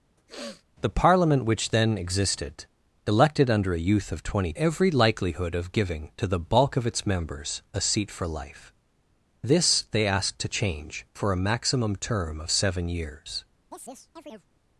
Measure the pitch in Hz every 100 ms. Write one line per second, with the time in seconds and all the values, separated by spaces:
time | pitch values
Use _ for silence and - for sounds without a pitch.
0 | _ _ _ - 117 - _ _ 113 -
1 | 156 185 165 139 113 110 - 113 113 104
2 | 87 92 98 - 73 - - _ _ _
3 | - 107 151 - 127 107 95 85 85 104
4 | - 82 - 101 90 78 160 156 190 143
5 | 113 - 92 85 87 87 90 113 95 78
6 | 80 - 95 90 80 113 135 131 117 -
7 | 107 92 78 71 - - _ 98 - 110
8 | 101 - 87 76 71 - - _ _ _
9 | _ _ _ _ 110 170 - - - 107
10 | 104 98 - - 107 - 104 76 76 -
11 | - - 104 92 98 117 - 131 110 98
12 | - 110 80 76 80 - 101 90 87 85
13 | 78 73 - - - _ _ - - 269
14 | _ 330 302 220 _ _ _